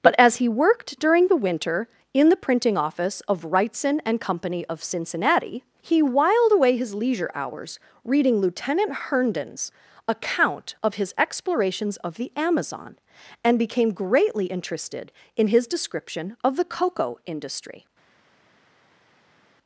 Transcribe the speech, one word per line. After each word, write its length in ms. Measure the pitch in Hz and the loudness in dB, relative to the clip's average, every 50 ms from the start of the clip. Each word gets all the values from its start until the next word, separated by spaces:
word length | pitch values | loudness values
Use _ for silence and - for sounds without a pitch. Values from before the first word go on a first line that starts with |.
But 140 | - - - | 4 4 6
as 200 | - 247 240 226 | 8 6 6 6
he 120 | - 254 233 | 2 -2 -2
worked 500 | 214 233 302 381 480 466 - - - _ | 0 2 2 2 2 0 -2 -16 -8 _
during 280 | 302 311 330 349 359 | 2 2 4 4 4
the 80 | 370 381 | 4 2
winter 520 | 285 208 190 170 151 - 170 165 180 226 _ _ _ _ _ - | 2 2 0 -2 -2 -2 -4 -4 -4 -4 _ _ _ _ _ 2
in 160 | 262 294 320 | 4 6 6
the 60 | 370 | 4
printing 420 | 370 - - 254 247 - 240 202 | 4 2 0 0 2 2 2 2
office 440 | 170 147 156 - - 175 190 - - - | 2 -2 -2 -2 -2 -4 -4 -4 -6 -2
of 180 | - 202 170 165 | -2 -2 -2 -2
Wrightson 540 | 156 170 185 208 226 - - - 277 285 311 - | 0 2 2 2 0 -4 -2 -2 0 0 0 0
and 140 | 220 226 226 | -2 -2 -2
Company 460 | - - 180 170 - 175 180 170 165 | -2 -4 -4 -4 -4 -6 -6 -6 -6
of 180 | - 160 160 - | -6 -8 -8 -8
Cincinnati, 800 | - - 175 165 - - 165 190 262 349 311 - - - 247 _ _ _ _ | -6 -6 -6 -4 -4 -6 -2 0 0 0 0 -2 -4 -12 -12 _ _ _ _
he 200 | _ - 339 320 | _ 2 2 4
whiled 500 | 302 269 240 277 294 349 427 480 480 440 | 4 4 2 2 2 4 4 4 4 4
away 240 | 427 359 269 247 254 | 4 4 4 4 2
his 180 | 226 247 214 196 | 2 -2 -4 -4
leisure 380 | 208 226 254 254 196 175 - - | -4 -2 -2 0 -2 -4 -6 -6
hours 440 | 143 139 127 - - - - - - _ _ _ _ _ | -8 -8 -8 -8 -12 -12 -14 -14 -18 _ _ _ _ _
reading 340 | 226 262 294 269 262 233 | 0 2 4 4 4 4
Lieutenant 560 | 202 196 180 180 - - 269 294 359 427 392 277 - - - | 4 2 0 -2 -2 -4 -2 0 0 0 0 -2 -8 -6 -2
Herndon's 640 | 294 254 254 240 175 160 131 110 - - - - _ _ _ _ _ - _ | 0 2 2 2 0 -2 -6 -8 -8 -10 -10 -10 _ _ _ _ _ -8 _
account 680 | - 214 - - - - - 330 214 147 - _ - - _ | -4 -4 -4 -4 -6 2 2 2 2 0 -6 _ -16 -10 _
of 140 | - 214 - | -4 -2 -2
his 180 | 202 202 180 - | -2 -6 -4 0
explorations 800 | - 311 - - - _ 370 349 269 196 190 180 - 214 208 196 | -2 -2 -2 -2 -6 _ -2 0 0 0 0 0 -2 -4 -4 -4
of 180 | - - 175 165 | -4 -8 -8 -6
the 160 | - 247 - _ | -6 -8 -6 _
Amazon, 600 | 285 311 339 349 262 151 - - - - - - _ _ _ _ - - - - _ - | -4 0 0 0 0 0 -4 -10 -12 -14 -16 -20 _ _ _ _ -20 -20 -20 -20 _ 2
and 160 | 233 247 226 | 2 2 2
became 320 | 233 214 - 240 233 226 | 0 0 2 2 2 2
greatly 540 | 185 - 196 185 214 294 415 - - 214 190 | 0 -2 -2 2 2 2 2 2 0 -4 -4
interested 680 | 175 185 180 - - 170 151 - - - 123 - - _ _ _ _ _ | -4 -4 -6 -6 -6 -8 -8 -8 -10 -10 -12 -12 -12 _ _ _ _ _
in 120 | - 214 | 0 2
his 200 | 202 220 233 240 | 4 4 2 2
description 720 | 240 349 - - - - 156 _ - - 170 156 190 233 _ | 2 -4 -6 -4 -6 -6 -10 _ -8 -10 -8 -8 -8 -8 _
of 140 | - 269 269 | -2 -2 0
the 80 | 294 349 | 0 -4
cocoa 540 | _ - - 349 370 359 - 135 123 120 _ _ | _ -2 -2 -2 -2 0 -2 -4 -4 -4 _ _
industry. 640 | - 160 151 143 135 - - - - - - _ _ _ _ _ _ _ _ _ _ _ _ _ _ _ _ _ _ _ _ _ _ _ _ _ _ _ _ _ _ _ _ _ _ _ _ _ | -10 -8 -8 -8 -8 -10 -12 -12 -14 -18 -18 _ _ _ _ _ _ _ _ _ _ _ _ _ _ _ _ _ _ _ _ _ _ _ _ _ _ _ _ _ _ _ _ _ _ _ _ _